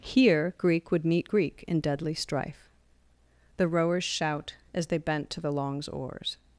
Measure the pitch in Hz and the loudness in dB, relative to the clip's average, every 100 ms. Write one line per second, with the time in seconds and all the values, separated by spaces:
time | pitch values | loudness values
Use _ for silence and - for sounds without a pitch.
0 | - 262 247 156 170 - 180 165 - 175 | 2 6 6 6 2 0 2 2 2 0
1 | 165 170 - 208 160 - - 165 151 143 | 2 0 2 0 0 -4 -2 0 0 -2
2 | 156 160 - 143 - - - _ _ _ | -4 -6 -4 -4 -6 -12 -20 _ _ _
3 | _ _ _ _ _ - 175 170 165 180 | _ _ _ _ _ -2 0 2 2 2
4 | 175 - 156 147 - - _ 180 160 165 | -2 -2 -2 -2 -6 -16 _ -6 -2 -2
5 | 160 151 - - 160 143 139 139 143 143 | 0 -2 -4 -6 -4 -2 -4 -6 -6 -8
6 | 131 - - - _ | -8 -8 -10 -10 _